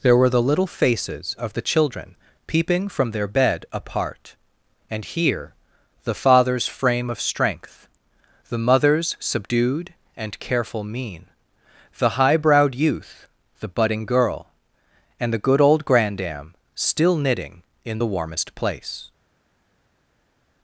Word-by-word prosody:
There 125 -2 +6
were 130 0 +5
the 125 -1 +3
little 150 +10 +1
faces 120 -8 -1
of - - -6
the - - -4
children, 155 -5 -1 0.3
peeping 175 +4 0
from 135 - -1
their 105 -2 -3
bed 130 +6 +1
apart, - - -6 0.5
and 110 -1 -6
here 170 -1 -1 0.5
the - - -3
father's 125 -1 +4
frame 125 -1 -1
of 115 -4 -5
strength, - - -2 0.6
the 120 - -3
mother's 145 +7 +3
subdued 125 - -1 0.2
and 110 -4 -7
careful 115 -3 -3
mien, 105 -5 -8 0.7
the - - +4
high 135 +4 +4
browed 145 -4 +4
youth, 150 0 -3 0.3
the 110 - -7
budding 110 +2 -1
girl, 125 0 0 0.7
and 120 -1 -2
the 115 - -1
good 135 +6 +3
old 150 +2 +5
grandam, 95 - 0 0.2
still 175 +2 +2
knitting 100 - -2 0.2
in 110 -2 -5
the 120 +1 0
warmest 80 -6 -4
place. - - -5
125 Hz, 130 wpm, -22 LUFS, 110-145 Hz, 0.7 s, There